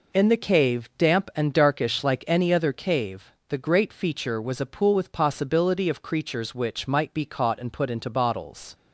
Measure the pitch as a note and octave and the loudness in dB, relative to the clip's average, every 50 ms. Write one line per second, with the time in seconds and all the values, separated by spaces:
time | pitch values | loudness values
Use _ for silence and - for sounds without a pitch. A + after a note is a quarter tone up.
0 | _ _ - F#3+ G3+ G#3+ A#3 A3+ - - G3+ D#3+ C#3 B2+ A#2+ A#2+ A#2 - _ - | _ _ 2 2 4 4 4 2 2 2 4 4 4 4 2 -2 -4 -10 _ 2
1 | E3+ D#3 E3 G3 G3 - _ - D3 D3 C3+ D#3+ D3 D3 C#3 - B2+ A#2 - - | 4 4 4 2 0 -2 _ -2 -2 2 4 6 4 4 4 2 -2 -2 -2 -2
2 | - C#3 C3 B2+ - - E3 F3 F3+ F3 F3 E3+ E3 D3 C3 - - F#3+ E3+ C#3 | 0 0 0 0 -2 0 0 0 2 2 2 2 2 -2 -4 -4 -2 0 0 0
3 | A2 F#2+ F#2+ G2 - - _ _ _ _ D3+ C3+ C3 D3+ E3 F#3+ A3 - - - | 0 -4 -8 -14 -18 -20 _ _ _ _ -8 -6 -2 2 2 2 2 0 -4 -4
4 | - E3+ C#3+ - - B2+ A#2 A2 A2 B2+ C3 - C#3 - - - G3+ G3+ G#3 F#3+ | -4 -4 -4 -4 -4 -4 -4 -4 -4 -6 -4 -4 -6 -8 -4 0 0 2 2 0
5 | F3 _ - - D#3+ D3 - - D3 C3 D#3 E3 F3 F#3 F#3 F3+ G3 E3+ C#3+ - | -2 _ -2 0 0 0 0 -4 -4 0 0 0 2 0 0 0 -2 -2 -2 -4
6 | - - E3 D#3+ D3+ - - A#2+ A2+ - - B2 B2 A2+ - - - C3 C3+ D3 | -6 -4 -4 -4 -4 -4 -6 -8 -8 -8 -6 -4 -4 -4 -4 -8 -6 -2 -2 -2
7 | D#3 - _ D#3+ D3 _ - - B2+ A#2 G#2+ - B2+ A#2+ - - C#3+ B2 A#2+ A2+ | -2 -2 _ -6 -6 _ -4 -2 0 0 0 -2 -6 -10 -4 -4 -4 -4 -4 -6
8 | - B2 A2 C3 B2 A#2+ A2+ F#2+ D#2 D2 - - - - - _ _ _ | -6 -4 -2 0 0 0 -2 -4 -8 -12 -16 -18 -20 -20 -20 _ _ _